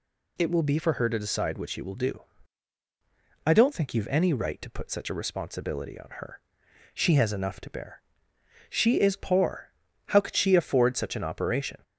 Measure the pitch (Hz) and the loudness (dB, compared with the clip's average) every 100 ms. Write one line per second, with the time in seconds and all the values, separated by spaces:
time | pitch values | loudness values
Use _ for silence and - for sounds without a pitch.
0 | _ _ _ - 170 170 147 139 170 143 | _ _ _ -4 0 0 0 0 0 0
1 | 117 110 104 - 85 82 85 - 78 101 | 0 0 -4 -2 -2 -4 -6 -6 -8 -4
2 | 123 - - _ - _ _ _ _ _ | -4 -4 -16 _ -20 _ _ _ _ _
3 | _ _ _ _ - 165 269 285 143 117 | _ _ _ _ 4 6 6 2 -2 -2
4 | 98 147 180 127 80 - - - - - | 0 0 2 0 -2 -6 -6 -6 -4 -6
5 | - 90 - 95 87 - 87 73 67 50 | -6 -6 -4 -6 -6 -6 -4 -4 -6 -10
6 | - - - - _ _ _ _ - - | -14 -14 -14 -14 _ _ _ _ -18 -2
7 | - 147 110 101 95 - - - 50 - | 2 4 2 0 -4 -6 -10 -10 -12 -18
8 | _ _ _ _ _ - - - 226 247 | _ _ _ _ _ -20 -8 -2 0 4
9 | 202 190 - 185 180 - - _ _ _ | 2 0 0 2 2 -2 -16 _ _ _
10 | - 202 - - 190 180 - 131 120 - | 4 4 4 -2 4 4 4 4 4 2
11 | 107 107 80 - 87 123 - - _ | -6 -4 -4 -2 -2 -2 -4 -14 _